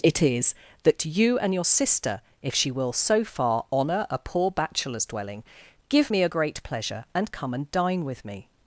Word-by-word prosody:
It 160 +1 +5
is, 125 -5 +3 0.3
that - - +4
you 220 +10 +3
and 200 -2 0
your 180 -2 -1
sister 275 +10 +3 0.2
if - - -5
she 140 - +3
will 130 -1 -3
so 215 - +3
far 120 - -1
honour 165 +10 0
a - - -3
poor 185 +1 -1
bachelor's 140 -8 -2
dwelling 105 -1 -9 0.5
give 290 -5 +4
me 200 -3 +2
a 175 - +4
great 160 -3 -2
pleasure, 110 +1 -6
and 185 +5 -2
come 135 -4 -6
and 145 +3 -6
dine 180 -2 0
with 130 -5 -9
me. 100 -2 -12
155 Hz, 195 wpm, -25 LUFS, 125-185 Hz, 0.5 s, It